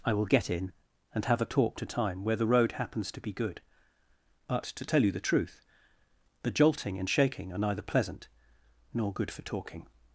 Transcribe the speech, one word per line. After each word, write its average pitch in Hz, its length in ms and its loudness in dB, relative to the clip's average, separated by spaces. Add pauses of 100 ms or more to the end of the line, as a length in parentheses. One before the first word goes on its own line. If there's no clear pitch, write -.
I 117 100 2
will 104 120 2
get 117 240 4
in 90 220 -2 (420)
and 107 120 -2
have 120 160 4
a 113 40 2
talk - 340 2
to 110 100 -8
time 98 380 -2
where 110 120 2
the 110 100 0
road 117 260 4
happens 117 400 -4
to - 80 -12
be 107 120 -6
good; 107 280 -4 (880)
but, - 180 -2
to - 200 -10
tell 143 200 4
you 98 80 2
the 92 80 -4
truth, - 400 0 (840)
the 117 80 -2
jolting 107 480 2
and 95 100 -2
shaking 135 440 0
are 92 60 -4
neither 101 240 0
pleasant - 460 -2 (680)
nor 107 180 0
good 95 180 -2
for - 120 -12
talking." - 440 -8 (280)